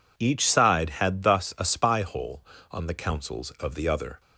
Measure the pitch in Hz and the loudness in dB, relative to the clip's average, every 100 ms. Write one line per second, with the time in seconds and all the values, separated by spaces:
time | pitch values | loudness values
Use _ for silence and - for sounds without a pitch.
0 | _ _ 117 143 - - 117 85 80 - | _ _ -2 2 2 6 6 4 0 0
1 | 95 95 101 98 - - - - 117 113 | -2 2 4 4 2 -6 -4 0 2 0
2 | 92 - 62 65 _ - _ - 82 82 | -2 -6 -8 -10 _ -20 _ -8 -6 -4
3 | - 78 - 57 - - 76 71 80 76 | -4 -4 -6 -8 -10 -8 -8 -2 0 0
4 | 62 - _ | -4 -12 _